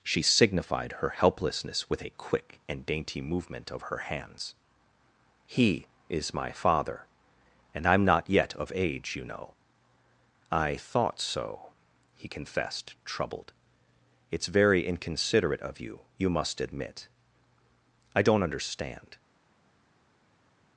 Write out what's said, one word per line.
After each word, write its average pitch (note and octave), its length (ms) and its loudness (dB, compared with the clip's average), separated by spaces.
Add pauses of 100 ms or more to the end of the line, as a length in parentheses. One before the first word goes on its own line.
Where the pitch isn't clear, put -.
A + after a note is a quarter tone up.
She - 180 0
signified D2+ 720 2
her - 140 -4
helplessness - 800 0
with - 120 0
a - 100 -8
quick - 480 -6 (100)
and C2+ 160 -6
dainty D#2 360 -4
movement C#2 500 -6
of B1+ 120 -10
her - 140 -6
hands. - 580 -10 (880)
"He F#2+ 420 2 (200)
is D2+ 260 -4
my C2 200 -4
father; - 540 2 (680)
and D2+ 100 -6
I'm G2 200 6
not E2+ 240 4
yet F#2+ 260 4
of - 180 -8
age, D#2+ 440 -2
you B1+ 80 -10
know." - 300 -12 (960)
"I D#2 260 2
thought - 420 -2
so," - 540 -6 (420)
he - 140 -14
confessed, - 680 -6 (100)
troubled. - 480 -8 (800)
"It's E2 160 -4
very G2 400 4
inconsiderate F2 760 0
of C2+ 180 -10
you, - 220 -12 (140)
you F#2 140 2
must E2 300 -2
admit." C2 480 -8 (1040)
"I G2+ 80 6
don't G#2+ 220 6
understand..." - 720 -6 (1600)